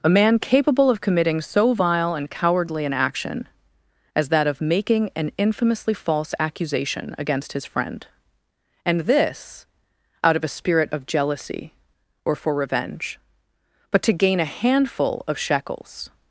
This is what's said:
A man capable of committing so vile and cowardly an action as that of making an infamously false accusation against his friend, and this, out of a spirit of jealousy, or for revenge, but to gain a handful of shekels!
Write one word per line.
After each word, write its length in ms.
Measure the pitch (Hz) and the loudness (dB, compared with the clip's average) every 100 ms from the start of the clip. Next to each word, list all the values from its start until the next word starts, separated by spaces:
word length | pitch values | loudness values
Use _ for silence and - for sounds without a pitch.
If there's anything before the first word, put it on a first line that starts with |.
A 60 | 160 | 4
man 300 | 190 214 226 | 6 6 2
capable 500 | - 262 277 262 269 | 4 4 4 4 4
of 120 | 233 | 2
committing 400 | - 175 165 160 | 0 2 2 0
so 320 | 151 208 233 | 0 2 2
vile 420 | 220 175 170 170 | 2 2 2 0
and 140 | 160 143 | -2 -6
cowardly 560 | - 170 180 170 156 | 0 2 2 0 -2
an 80 | 147 | -2
action 540 | 131 135 - - - - _ _ _ _ _ _ | 0 0 -2 -6 -6 -10 _ _ _ _ _ _
as 140 | 156 143 | -2 2
that 180 | 156 151 | 2 2
of 140 | 143 | 0
making 480 | 156 180 220 220 214 | 0 0 2 0 0
an 160 | - 151 - | -4 -6 0
infamously 560 | 208 - 233 226 - | -2 2 0 0 -2
false 420 | 214 - 151 156 - | -2 -2 -2 -2 -4
accusation 760 | 156 - 160 139 139 - - - | -4 -2 -4 -2 -4 -6 -8 -6
against 360 | 147 139 - | -2 -2 -4
his 120 | 143 | -8
friend, 400 | - 135 101 - - _ _ _ _ _ _ _ | -6 -4 -4 -8 -16 _ _ _ _ _ _ _
and 160 | 175 170 | -2 0
this, 640 | 160 285 135 - - - _ _ _ _ _ _ | 2 2 2 -4 -16 -18 _ _ _ _ _ _
out 120 | 165 | 2
of 80 | 160 | 2
a 60 | 156 | -2
spirit 420 | - - 165 151 | -4 0 2 0
of 140 | 151 | -4
jealousy, 680 | 135 151 143 143 - - 160 _ _ _ _ _ | -2 0 0 -4 -6 -10 -10 _ _ _ _ _
or 100 | - | -4
for 180 | 151 160 | -2 -2
revenge, 680 | 143 139 123 - 160 - - _ _ _ _ _ _ _ | -2 -2 -2 -4 -10 -10 -12 _ _ _ _ _ _ _
but 140 | 202 | 0
to 100 | - | 2
gain 260 | 170 190 190 | 2 2 2
a 60 | |
handful 800 | 151 - 240 269 269 - 139 - - | -2 0 2 2 2 0 -2 -2 -4
of 100 | 151 | -4
shekels! 760 | - 139 - - - - - _ _ | 0 -2 -2 -10 -10 -16 -16 _ _